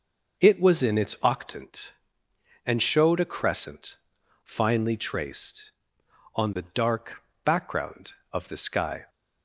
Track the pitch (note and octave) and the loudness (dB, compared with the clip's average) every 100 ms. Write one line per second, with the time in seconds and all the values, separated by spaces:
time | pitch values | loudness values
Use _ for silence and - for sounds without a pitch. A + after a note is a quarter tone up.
0 | _ _ _ _ F#3 F3 F#3 D#3+ B2 G#2+ | _ _ _ _ 6 6 4 4 4 2
1 | G2+ - A#2+ A#2 - - C2+ - - _ | 0 2 0 0 -8 -12 -14 -18 -20 _
2 | _ _ _ _ _ _ - A#2+ - D#3 | _ _ _ _ _ _ -4 -2 2 4
3 | D#3+ E3+ E3+ - G2 - - D2 - - | 4 2 -2 0 -2 0 -6 -10 -20 -20
4 | _ _ _ _ - - A2 A#2 A2 A2+ | _ _ _ _ -12 -2 0 2 0 -4
5 | - F#2 C#2+ C2 - - - _ _ _ | -6 -6 -8 -6 -8 -10 -18 _ _ _
6 | _ _ _ - G#2+ F#2+ F2 - A#2 A2+ | _ _ _ -4 -2 -4 -6 -2 -2 -2
7 | - - _ _ - F3 - D#2+ D2 - | -6 -20 _ _ 0 0 -2 -6 -6 -12
8 | - - _ - - D#2 - G2 D#2+ C#2+ | -20 -20 _ -8 -6 -6 -2 -2 -4 -8
9 | - _ _ _ | -14 _ _ _